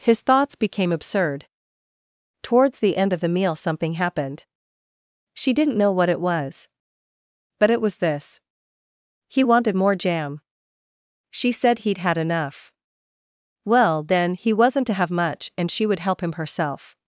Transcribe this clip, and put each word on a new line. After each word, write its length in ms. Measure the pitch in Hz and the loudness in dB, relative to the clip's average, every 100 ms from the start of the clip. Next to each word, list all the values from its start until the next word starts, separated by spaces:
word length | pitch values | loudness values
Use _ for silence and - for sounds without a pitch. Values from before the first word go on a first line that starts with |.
His 200 | - 226 | 2 2
thoughts 340 | - 262 285 | 4 2 2
became 360 | - 208 - 180 | -2 -4 0 -2
absurd... 540 | 165 - 202 165 139 - _ _ _ _ _ _ _ _ _ | -2 -2 -2 -2 -4 -12 _ _ _ _ _ _ _ _ _
Towards 380 | - 240 269 - | 0 2 2 2
the 180 | 208 - | 0 2
end 160 | 196 | 0
of 60 | 175 | 0
the 100 | 170 | 0
meal 260 | 175 190 | 0 0
something 380 | 156 180 156 160 | -2 -4 -4 -4
happened. 520 | 165 180 165 139 143 _ _ _ _ _ _ _ _ _ | -2 -4 -4 -6 -10 _ _ _ _ _ _ _ _ _
She 220 | - - | -4 0
didn't 240 | 247 302 214 | 2 2 2
know 140 | 202 | 2
what 180 | 185 175 | 2 0
it 100 | 160 | 0
was, 480 | 175 170 135 - - _ _ _ _ _ _ _ _ _ | 0 -2 -4 -10 -20 _ _ _ _ _ _ _ _ _
but 100 | 214 | 2
it 100 | 233 | 2
was 180 | 214 - | -2 -2
this. 440 | 170 147 - - _ _ _ _ _ _ _ _ _ | -4 -4 -10 -20 _ _ _ _ _ _ _ _ _
He 160 | 269 | 0
wanted 340 | 247 233 233 190 | 4 4 2 0
more 180 | 196 | 0
jam; 460 | 190 185 170 147 151 _ _ _ _ _ _ _ _ _ | 0 -2 -2 -6 -10 _ _ _ _ _ _ _ _ _
she 220 | - 247 | -4 -2
said 280 | 233 240 233 | 2 2 2
he'd 180 | 214 185 | -2 -2
had 180 | 180 165 | -2 -2
enough. 560 | 165 170 143 - - _ _ _ _ _ _ _ _ _ 202 | -2 -2 -4 -10 -20 _ _ _ _ _ _ _ _ _ 2
Well, 380 | 240 202 156 | 4 4 2
then, 320 | 151 185 175 180 | 0 0 0 -2
he 180 | 226 | 0
wasn't 340 | 214 240 277 247 | 2 2 2 -2
to 60 | |
have 180 | 196 175 | -2 -2
much, 400 | 175 170 - - - | 0 -2 -4 -10 -6
and 120 | 170 | -4
she 160 | - 214 | -2 0
would 140 | 185 | 0
help 240 | 185 185 | -2 -4
him 160 | 170 165 | -4 -6
herself. 560 | 156 - 151 139 - _ _ | -8 -4 -4 -6 -16 _ _